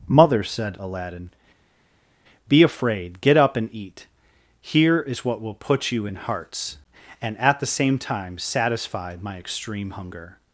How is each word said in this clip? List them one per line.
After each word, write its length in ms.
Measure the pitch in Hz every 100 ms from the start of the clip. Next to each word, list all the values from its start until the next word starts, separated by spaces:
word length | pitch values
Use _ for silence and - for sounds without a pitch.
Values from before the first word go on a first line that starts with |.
| -
"Mother" 360 | 139 165 117
said 340 | 95 - 107 95
Aladdin, 520 | 95 92 90 87 87 _ _ _ _ _ _ _ _ _ _ _ _
"be 140 | 143
afraid; 580 | 165 - 123 104 87 90
get 160 | 135 151
up 200 | 139 120
and 120 | 110
eat; 340 | 110 98 - - _ _ _ _ _
here 400 | - 156 160 165
is 240 | 139 117
what 160 | 127 107
will 140 | 110
put 360 | 101 - 135 -
you 160 | 117 101
in 100 | 95
hearts, 640 | - 98 80 - - - _ _ - -
and 160 | 117 107
at 220 | 131 143
the 60 | 135
same 320 | - 135 135
time 400 | - 110 92 90
satisfy 760 | - 135 117 113 - 101 90 90
my 160 | 98 92
extreme 540 | - - - 104 98
hunger." 500 | 95 92 90 87 - _